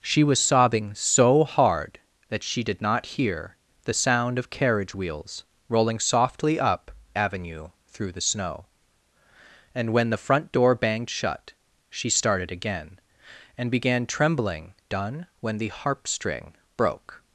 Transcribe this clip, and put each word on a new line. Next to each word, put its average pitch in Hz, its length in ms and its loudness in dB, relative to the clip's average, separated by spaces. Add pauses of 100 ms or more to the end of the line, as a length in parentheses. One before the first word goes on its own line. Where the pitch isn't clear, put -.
She - 200 4
was 143 160 4
sobbing 113 560 4
so 135 480 6
hard 98 560 2 (300)
that 110 120 -6
she - 220 -4
did 107 180 -4
not 107 240 0
hear 90 500 -4 (280)
the 117 100 -4
sound 123 460 0
of 123 100 -8
carriage 107 460 0
wheels 82 500 -8 (240)
rolling 113 300 2
softly 151 600 0
up 104 320 0 (260)
avenue 87 540 -4 (200)
through 95 220 -8
the 87 80 -12
snow, 90 460 -4 (1080)
and 113 180 -2
when 117 160 2
the 110 140 -2
front 143 300 0
door 123 220 4
banged 113 340 -2
shut - 420 -6 (380)
she - 200 -8
started 95 440 0
again, 90 480 -8 (560)
and 123 160 -2
began 123 340 2
trembling 101 680 -2 (160)
done 110 380 -6 (120)
when 110 200 -4
the 110 100 -2
harp - 380 -4
string - 480 -6 (200)
broke. - 480 -2 (120)